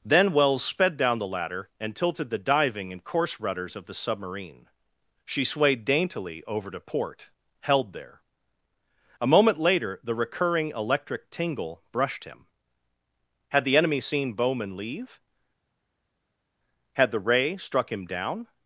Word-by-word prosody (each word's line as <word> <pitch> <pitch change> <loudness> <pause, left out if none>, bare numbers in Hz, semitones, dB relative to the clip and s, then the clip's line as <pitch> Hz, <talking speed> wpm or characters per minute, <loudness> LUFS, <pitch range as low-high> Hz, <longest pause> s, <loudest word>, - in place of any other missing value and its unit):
Then 180 +5 +6
Wells 140 -3 +4
sped 185 -5 +2
down 125 -4 +2
the 100 - -4
ladder 95 -1 -6
and 110 -1 -6
tilted 170 +1 -2
the - - -2
diving 130 -10 +1
and 90 -1 -13
course 170 - -2
rudders 90 -2 -5
of - - -11
the - - -13
submarine. 95 - -6 0.6
She 140 - -1
swayed 135 -4 +3
daintily 140 - 0
over 105 -2 -5
to - - -9
port; - - -6 0.3
held 135 -9 +1
there. - - -15 1.0
A 120 - -1
moment 200 - +7
later 170 - +2
the 115 - -3
recurring 155 +6 0
electric 135 +6 -3
tingle 150 - -5
brushed - - -1
him. - - -18 1.0
Had 140 -1 +3
the 135 +1 +5
enemy 155 -3 +5
seen 135 +1 -1
Bowman 115 -5 -2
leave? 120 - -9 1.8
Had - - +4
the - - -1
ray 125 - +3
struck 135 -8 -2
him 95 - -6
down? 95 - -5
130 Hz, 145 wpm, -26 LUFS, 105-155 Hz, 1.8 s, moment